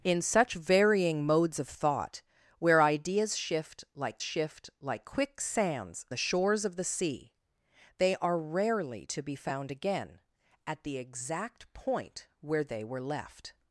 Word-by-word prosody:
In 175 -2 +2
such 230 +3 +5
varying 185 -3 +5
modes 160 0 +4
of 145 - -4
thought, 145 0 -2 0.3
where 165 -1 +7
ideas 180 +9 +3
shift 160 -3 -3
like 135 -2 -6
shift 155 -2 -4
like - - -6
quick 275 0 -3
sands 145 - -2
the 125 - -8
shores 200 - +2
of 195 -4 -3
the 185 - -3
sea, 170 - -2 0.7
they 185 +1 +4
are 175 -1 0
rarely 175 - -1
to 150 - -4
be 145 0 -7
found 135 0 -6
again 180 +7 -4 0.4
at 155 -1 -7
the 145 -2 -6
exact 130 - -7
point 255 -3 -5
where 155 0 -1
they 115 -6 -7
were 130 +3 -7
left. 145 +2 -8
160 Hz, 150 wpm, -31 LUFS, 145-190 Hz, 0.7 s, where